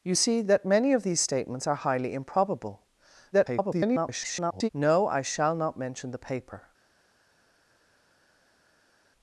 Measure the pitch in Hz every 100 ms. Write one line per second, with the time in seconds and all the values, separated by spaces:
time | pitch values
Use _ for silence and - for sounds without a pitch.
0 | 180 180 - 233 196 202 190 202 269 262
1 | 196 170 - 131 - 127 160 143 147 131
2 | 127 131 131 190 196 180 107 98 _ _
3 | _ - - 196 185 123 196 170 208 240
4 | 165 - - - 170 - 226 143 147 165
5 | 208 139 131 - 151 165 156 - 127 127
6 | 127 123 - 127 - 98 - _ _ _
7 | _ _ _ _ _ _ _ _ _ _
8 | _ _ _ _ _ _ _ _ _ _
9 | _ _